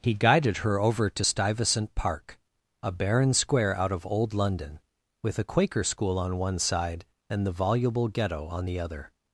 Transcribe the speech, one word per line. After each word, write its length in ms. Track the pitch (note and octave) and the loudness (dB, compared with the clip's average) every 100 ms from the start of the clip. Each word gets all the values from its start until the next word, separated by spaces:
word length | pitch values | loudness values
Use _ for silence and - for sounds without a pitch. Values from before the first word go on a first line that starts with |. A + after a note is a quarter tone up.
He 120 | B2 | 0
guided 420 | G#2 A#2 D#3 C3+ F#2 | 2 4 6 4 0
her 220 | A2 G2 | 0 2
over 320 | G#2+ A2 G2+ | 2 2 0
to 140 | - | 0
Stuyvesant 720 | G2 - G2+ A2 A2+ A2+ G#2+ - | -2 0 -2 0 0 0 -2 -2
Park, 420 | F#2+ D2+ - - _ _ _ _ | -2 -4 -10 -20 _ _ _ _
a 80 | G2+ | -8
barren 420 | F2+ F#2+ A#2+ C3+ | -2 2 4 4
square 420 | B2 - C3+ G2+ F#2+ | 2 2 2 2 2
out 160 | F#2 | 0
of 140 | F#2 F#2 | -2 -2
old 260 | G#2 A#2 | -2 0
London, 460 | G2+ G2+ F#2 D2 D2+ _ _ _ _ | 2 0 0 -6 -14 _ _ _ _
with 160 | A2 G#2 | -4 -2
a 40 | |
Quaker 400 | G#2 - F#3+ - | 0 0 0 0
school 360 | F#2+ - G2 F#2 | -4 -2 -2 0
on 180 | F2+ F2+ | -2 -2
one 220 | F#2 F2+ | -2 -2
side, 440 | - F2 E2+ E2+ - _ _ | -2 -2 -2 -8 -14 _ _
and 160 | G2+ G2 | -2 -2
the 40 | |
voluble 560 | F2 F#2+ A#2+ B2 A#2 A#2 | 0 0 2 0 0 -2
Ghetto 380 | A2 G#2 D#2 D#2 | -2 -2 -4 -6
on 220 | F2 | -4
the 120 | F2+ F2+ | -4 -4
other. 360 | E2 D#2 - _ _ | -6 -8 -14 _ _